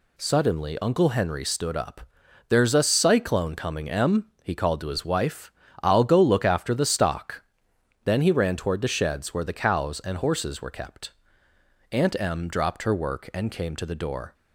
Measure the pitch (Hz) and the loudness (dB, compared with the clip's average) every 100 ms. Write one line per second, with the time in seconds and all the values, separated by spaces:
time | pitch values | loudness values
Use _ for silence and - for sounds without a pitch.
0 | _ _ - 143 139 80 76 80 107 123 | _ _ 0 2 2 0 -4 -4 -2 2
1 | 170 120 87 73 67 - 82 76 60 - | 2 2 -2 -4 -6 -4 -4 -4 -6 -12
2 | - _ _ - _ 117 120 147 143 - | -20 _ _ -20 _ 4 6 4 4 2
3 | 165 233 - 101 82 80 85 78 76 92 | 4 4 2 -2 0 -4 -6 -6 -4 0
4 | 131 214 - _ - 87 90 80 - - | 2 2 -2 _ -8 -2 0 0 -4 -6
5 | 82 90 135 - - _ _ - 92 101 | -2 0 -2 -6 -20 _ _ -2 4 4
6 | 123 175 170 95 98 90 - 120 - - | 6 6 6 4 2 0 -2 -2 0 2
7 | 90 71 - - _ _ _ _ _ _ | 2 2 -10 -18 _ _ _ _ _ _
8 | - 113 170 156 95 90 101 95 127 - | 0 2 4 4 2 0 -2 -2 -2 0
9 | 85 71 - 87 82 87 110 90 71 76 | -2 -2 -6 -6 -6 -2 0 0 -2 -6
10 | 95 92 139 165 73 69 65 - - - | -6 -4 -2 -2 -6 -8 -10 -10 -14 -14
11 | - _ _ _ _ _ _ _ _ 117 | -20 _ _ _ _ _ _ _ _ 0
12 | 180 - 92 85 85 87 80 - 110 101 | 0 0 -4 -4 -4 0 -2 -2 -2 -2
13 | 73 67 - - 107 - 85 78 82 80 | -2 -6 -8 -6 -6 -4 -6 -6 -6 -4
14 | 80 67 57 _ _ | -4 -6 -10 _ _